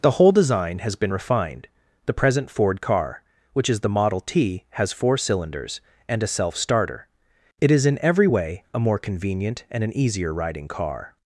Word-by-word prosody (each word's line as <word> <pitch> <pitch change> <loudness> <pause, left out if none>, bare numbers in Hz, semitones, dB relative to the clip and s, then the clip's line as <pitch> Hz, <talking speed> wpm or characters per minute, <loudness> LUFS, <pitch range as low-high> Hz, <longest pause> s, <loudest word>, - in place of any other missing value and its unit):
The 150 - +6
whole 180 +7 +8
design 115 - +2
has 100 0 -4
been 105 -1 -1
refined; 95 - -2 0.4
the - - 0
present 135 0 +2
Ford 95 -3 0
car, - - -1 0.3
which 135 -1 +1
is 115 -5 +1
the 105 - 0
"Model 105 -2 +1
T," 95 - -1
has - - -1
four 125 +2 +2
cylinders 85 - -3 0.3
and - - -2
a - - +1
self - - -2
starter - - -1 0.5
it 145 - +5
is 145 -2 +6
in 140 -1 +3
every 175 +6 +5
way 90 - 0
a 125 - -2
more 110 -3 +1
convenient 100 +3 -5
and 120 -2 -3
an 110 +1 -4
easier 100 - 0
riding 80 -3 -6
car. - - -7
105 Hz, 185 wpm, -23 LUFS, 95-135 Hz, 0.5 s, whole